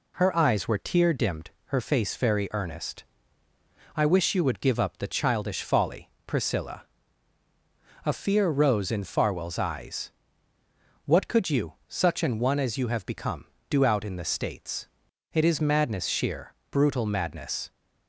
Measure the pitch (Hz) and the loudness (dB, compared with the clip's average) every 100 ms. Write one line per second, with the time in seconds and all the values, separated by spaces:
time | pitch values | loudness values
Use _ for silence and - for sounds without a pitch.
0 | _ - 180 165 147 110 - 104 - 175 | _ 0 2 4 2 2 0 -2 2 2
1 | 170 143 104 80 - _ _ 131 - 135 | 4 2 0 -2 -10 _ _ -4 0 0
2 | 104 - 120 104 101 104 87 73 - - | 0 0 0 2 0 -4 -4 -6 -10 -12
3 | _ _ _ _ _ _ _ _ - - | _ _ _ _ _ _ _ _ -10 -2
4 | 151 185 - 190 143 117 131 117 98 _ | 2 4 2 2 0 2 0 2 0 _
5 | 101 - 139 117 104 95 - 123 87 64 | -6 -2 0 0 -2 -6 0 2 2 -4
6 | - _ - 135 - 107 - - - _ | -16 _ -4 -4 0 -2 -4 -12 -16 _
7 | _ _ _ _ _ _ _ _ _ - | _ _ _ _ _ _ _ _ _ -6
8 | 151 - - 202 190 143 147 110 95 107 | -4 -2 0 2 2 4 4 4 0 -4
9 | 92 - 113 87 85 98 90 76 60 - | -2 0 0 0 -6 -4 -4 -4 -10 -12
10 | - _ _ _ _ _ _ _ _ _ | -12 _ _ _ _ _ _ _ _ _
11 | - 170 - 226 185 139 85 - _ - | 2 2 4 0 2 -2 -2 -10 _ 0
12 | 180 - 147 110 123 143 131 135 120 117 | 0 2 -2 0 0 0 -2 -2 -2 -4
13 | - 110 - 78 - _ _ 139 131 107 | -4 -6 -6 -6 -12 _ _ 2 4 2
14 | 104 90 85 - 107 - - - - _ | -2 -6 -6 -4 -6 -8 -10 -12 -12 _
15 | _ _ _ 160 160 160 151 151 143 98 | _ _ _ 0 2 2 2 2 0 -2
16 | - - 110 73 - _ _ 135 143 131 | -4 -2 -2 -4 -10 _ _ 2 2 2
17 | 110 101 85 76 69 - - _ _ _ | 0 0 -2 -6 -8 -8 -10 _ _ _